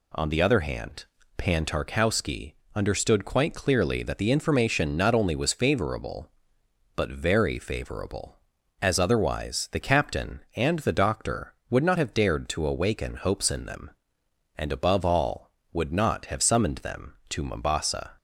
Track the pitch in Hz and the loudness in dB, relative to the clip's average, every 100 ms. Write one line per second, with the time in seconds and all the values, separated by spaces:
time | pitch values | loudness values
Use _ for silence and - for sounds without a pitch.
0 | _ - 78 78 95 113 71 60 55 - | _ -4 0 2 4 4 2 -8 -10 -14
1 | - _ _ - - 80 78 78 73 - | -18 _ _ -4 0 0 0 -4 -4 0
2 | 113 - - 65 - _ _ 107 101 98 | 2 0 -4 -8 -10 _ _ -2 0 2
3 | - 107 - 123 151 - - 127 78 62 | 4 2 2 0 0 -2 0 2 2 0
4 | 60 69 101 147 - 139 113 - 78 73 | -4 -2 0 2 2 2 2 0 0 2
5 | 101 117 98 71 69 - 127 139 71 60 | 2 4 2 0 -2 0 0 2 -2 -4
6 | 62 - - _ _ _ _ _ _ - | -8 -10 -14 _ _ _ _ _ _ -6
7 | 64 69 80 104 92 60 - 62 64 52 | -4 -2 2 4 2 -2 -6 -8 -6 -10
8 | 50 - - _ _ _ _ _ 98 87 | -8 -10 -12 _ _ _ _ _ 0 2
9 | 92 117 80 57 58 - - - - 139 | 4 4 2 -2 -6 -8 -4 -6 2 2
10 | - 71 57 - - - 131 170 117 82 | 2 -6 -6 -12 -12 -2 0 2 0 2
11 | 98 110 - 58 - _ _ 123 170 185 | 2 0 -6 -8 -10 _ _ 2 4 2
12 | 135 - 101 76 62 - 76 67 95 110 | 0 2 2 2 -2 -2 -2 2 0 0
13 | 64 60 90 101 - 65 55 - - _ | -6 -2 -2 0 0 -2 -6 -12 -14 _
14 | _ _ _ _ _ - 76 67 90 98 | _ _ _ _ _ -6 -4 0 2 2
15 | 87 85 62 50 - _ _ 85 73 85 | 4 2 2 -4 -14 _ _ -4 0 0
16 | 107 - - 71 - 117 95 65 - - | 0 0 -6 -2 2 2 2 -2 -8 -10
17 | - - - - 69 55 71 76 - - | -14 -20 -10 -6 -6 -4 0 0 -2 -6
18 | - - | -10 -16